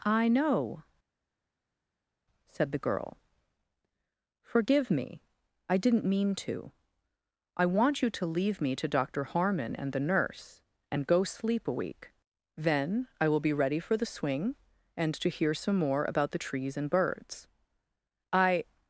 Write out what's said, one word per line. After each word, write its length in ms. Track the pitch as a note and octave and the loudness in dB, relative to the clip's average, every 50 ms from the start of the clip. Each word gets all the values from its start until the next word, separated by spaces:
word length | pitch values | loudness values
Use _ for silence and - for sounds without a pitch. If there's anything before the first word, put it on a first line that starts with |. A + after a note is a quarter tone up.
| - | 2
"I 260 | G#3+ G#3+ A3+ A#3 A#3 | 2 2 4 4 4
know," 540 | A#3 C4 D4+ D#4 B3 D#3+ B2+ G#2+ C#3+ D#3 - _ _ _ _ _ _ _ _ _ _ _ _ _ _ _ _ _ _ _ _ _ _ _ _ _ _ _ _ _ _ _ _ | 4 4 4 2 2 2 0 -4 -6 -10 -14 _ _ _ _ _ _ _ _ _ _ _ _ _ _ _ _ _ _ _ _ _ _ _ _ _ _ _ _ _ _ _ _
said 260 | _ - - D3 C#3+ | _ -4 -4 -4 -2
the 60 | C#3 | -2
Girl. 400 | C#3 - B2 G#2 - - - - _ _ _ _ _ _ _ _ _ _ _ _ _ _ _ _ _ _ _ _ _ _ _ _ _ | -4 -2 0 -2 -2 -4 -8 -12 _ _ _ _ _ _ _ _ _ _ _ _ _ _ _ _ _ _ _ _ _ _ _ _ _
"Forgive 480 | _ - - A#3+ G#3+ - C4+ D4 C4 - | _ 0 0 0 4 4 4 2 4 2
me. 320 | F#3 C#3 - - - - _ _ _ _ _ _ _ _ _ | 0 -2 -2 -6 -12 -18 _ _ _ _ _ _ _ _ _
I 80 | - F3+ | -2 -2
didn't 300 | F#3+ - B3 A#3 A3 - | 2 4 4 4 4 2
mean 280 | F#3+ G3 G3 G3+ G3+ G3 | 2 0 2 0 0 -2
to. 360 | - - - A2 - - - _ _ _ _ _ _ _ _ _ _ _ _ _ _ _ _ _ | -4 -4 -6 -6 -6 -8 -14 _ _ _ _ _ _ _ _ _ _ _ _ _ _ _ _ _
I 80 | - F3+ | 0 0
want 360 | F3+ F3+ G3 A#3 C#4+ - - | 2 4 2 2 2 2 0
you 80 | B3+ A#3 | -2 -2
to 160 | - - F#3 | 0 -2 -4
leave 360 | E3 E3 F3 F#3+ G#3 G3+ - | -2 -2 0 0 -2 -2 -2
me 140 | D#3 C3 C3+ | -2 -2 -2
to 120 | - - | -2 -4
Doctor 360 | C#3+ D3 C#3 C3 - - D3 C#3 | 0 0 0 0 0 -4 -6 -6
Harmon 500 | - - E3+ F3+ G3+ G3+ D#3+ A#2 - - | -2 0 0 0 2 0 -2 -2 -4 -6
and 160 | - C#3 C#3 | -6 -6 -4
the 80 | C3 C3+ | -2 -2
nurse 640 | C#3 D#3+ F#3+ F3+ A#2 - - - - - - _ _ _ _ _ _ _ | -2 0 2 0 0 -2 -6 -14 -20 -20 -20 _ _ _ _ _ _ _
and 160 | - D3 C#3 | -4 -4 2
go 180 | - F3 F3+ G3 | 2 2 2 2
sleep 440 | - - - - A3 A#3 A3 _ | -2 -6 -6 -2 -2 -2 -2 _
a 40 | - | -4
week. 400 | B2 C3+ F#2+ D#2 - _ - - _ _ _ _ _ _ _ _ _ | -4 -2 -4 -6 -8 _ -20 -20 _ _ _ _ _ _ _ _ _
Then 520 | - D#3 E3 D3+ C#3 C#3 D#3+ G3+ A#3+ B3+ - _ _ | -2 0 2 2 2 0 0 -2 -4 -4 -6 _ _
I 80 | E3 | 2
will 140 | D#3 D3+ D3+ | 2 2 2
be 100 | D3+ D3+ | 2 0
ready 280 | D3 C#3+ C#3 C3+ D3 D#3+ | 2 2 2 2 0 -2
for 180 | - - A3 | 0 -2 -2
the 80 | A3 A#3+ | -2 -2
swing, 500 | - - - - C#3+ C3+ C#3 F3 A#3+ C#4+ _ _ _ _ _ _ _ _ | -6 -6 -4 -2 -2 -2 0 -2 -4 -6 _ _ _ _ _ _ _ _
and 180 | - E3 D#3 D#3 | -2 -2 -2 -2
to 140 | - - F3+ | 0 -2 -2
hear 240 | - - E3 D3+ D#3 | 0 2 0 0 0
some 220 | - - G#3 G3+ | 0 0 0 2
more 300 | F#3+ D#3+ C#3 C3+ C#3+ - | 2 2 2 2 0 0
about 260 | - - D3+ C#3+ C#3+ | 0 0 0 0 0
the 60 | - | -2
trees 420 | F3 - - - C3+ C3 C3+ C3+ | -6 -6 -4 -6 -4 -4 -4 -4
and 120 | D3 D3 D3 | -4 -2 0
birds." 580 | - F#3 F3+ - - - - - - - - _ _ _ _ _ _ _ _ _ _ _ _ _ _ _ _ _ | 2 2 2 0 -2 -6 -12 -16 -18 -18 -18 _ _ _ _ _ _ _ _ _ _ _ _ _ _ _ _ _
"I 340 | - F#3 F#3 F#3 F#3 F3 - _ _ _ _ | 2 4 4 4 2 0 -2 _ _ _ _